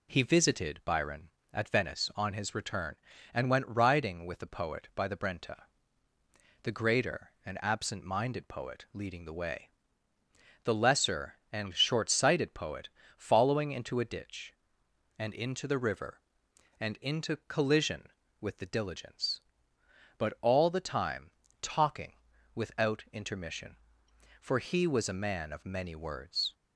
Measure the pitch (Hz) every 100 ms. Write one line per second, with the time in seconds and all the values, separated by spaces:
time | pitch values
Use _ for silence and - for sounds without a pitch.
0 | _ 139 123 170 156 123 80 - - 82
1 | 73 73 90 _ _ - 107 110 85 -
2 | - - 104 101 101 110 - 101 80 -
3 | _ - - 117 127 131 127 113 120 147
4 | 117 85 87 87 - - 82 73 - -
5 | 98 98 98 90 - - - _ _ _
6 | _ _ _ _ _ _ - 104 113 120
7 | 101 - - _ - 95 104 110 - 98
8 | 90 95 120 104 - - 65 64 - 104
9 | 101 87 80 80 85 67 - _ _ _
10 | _ _ _ _ - _ - 107 117 139
11 | - 80 69 - _ 107 101 87 - 120
12 | 101 - 135 165 120 - 80 69 - _
13 | - _ - 113 131 147 147 131 113 123
14 | 117 - - - - _ _ _ _ _
15 | _ - 110 95 120 131 139 139 120 95
16 | - - _ _ _ _ _ _ 110 107
17 | 131 156 151 151 _ - 139 156 147 76
18 | - _ _ _ 104 - 95 113 98 82
19 | - - - - _ _ _ _ _ -
20 | - _ 107 - 117 131 170 180 - 117
21 | 87 65 76 _ _ _ - - 151 -
22 | 80 - _ _ _ - 110 - 110 110
23 | - 110 101 98 82 - 98 - _ _
24 | _ _ - - - 127 - 175 175 127
25 | 104 95 104 92 78 73 92 95 92 78
26 | 80 69 - - - _ _